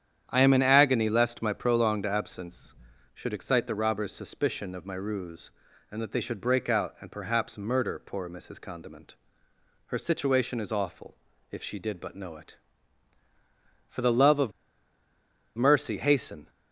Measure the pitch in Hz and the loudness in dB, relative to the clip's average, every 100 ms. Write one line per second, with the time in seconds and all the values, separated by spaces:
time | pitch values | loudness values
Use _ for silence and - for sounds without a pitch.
0 | _ _ _ 127 135 135 131 139 143 123 | _ _ _ 4 6 6 6 6 6 4
1 | 110 113 120 - 110 101 123 117 113 107 | 4 4 2 0 -4 0 0 2 2 0
2 | 98 104 104 - 87 - - - - - | 0 -2 -4 -10 -10 -12 -18 -20 -20 -20
3 | _ - 120 101 - 127 117 104 110 107 | _ -8 -6 -6 2 2 2 0 0 0
4 | 101 - 104 - 139 - 95 90 87 95 | -4 -6 -12 -2 -2 -2 -6 -8 -6 -6
5 | 101 104 90 82 - _ _ _ _ 107 | -4 -4 -6 -12 -18 _ _ _ _ -6
6 | 113 123 - 107 123 127 123 110 90 - | -2 -2 -2 -2 2 2 2 0 0 -8
7 | 101 104 92 117 - - 101 127 104 80 | -12 -10 -2 -2 -2 -6 -2 0 0 -6
8 | - 98 90 87 - 101 - 85 82 78 | -6 -6 -6 -10 -12 -12 -10 -10 -12 -16
9 | 78 - _ _ _ _ _ _ _ 127 | -20 -20 _ _ _ _ _ _ _ -4
10 | - 160 139 131 120 120 104 107 92 - | -2 0 2 2 2 -4 -2 -2 -2 -6
11 | - _ _ _ _ 101 - 101 107 92 | -16 _ _ _ _ -10 -8 -6 -6 -6
12 | 87 98 92 80 - - _ _ _ _ | -8 -8 -10 -10 -16 -20 _ _ _ _
13 | _ _ _ _ _ _ _ _ _ - | _ _ _ _ _ _ _ _ _ -2
14 | 123 120 143 143 120 - _ _ _ _ | 2 6 6 6 0 -4 _ _ _ _
15 | _ _ _ _ _ - 131 147 - 98 | _ _ _ _ _ 0 4 4 2 -2
16 | 135 143 - 78 78 _ _ | 2 2 0 -12 -16 _ _